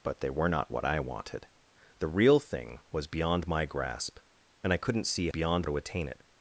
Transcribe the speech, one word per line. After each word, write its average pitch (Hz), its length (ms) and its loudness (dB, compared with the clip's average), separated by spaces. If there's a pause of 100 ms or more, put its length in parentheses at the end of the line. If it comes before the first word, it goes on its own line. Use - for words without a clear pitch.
But 69 180 -4
they 69 80 0
were 76 200 2
not 80 220 0
what 60 140 -2
I 73 140 2
wanted. 62 480 -8 (520)
The - 80 0
real 113 320 6
thing 60 400 -6 (120)
was 76 160 -4
beyond 82 400 0
my 80 180 0
grasp, 65 540 -6 (440)
and 92 100 2
I 85 40 2
couldn't 113 280 0
see 87 240 0
beyond 82 400 2
to 73 120 0
attain 73 320 -4
it. 64 140 -12 (200)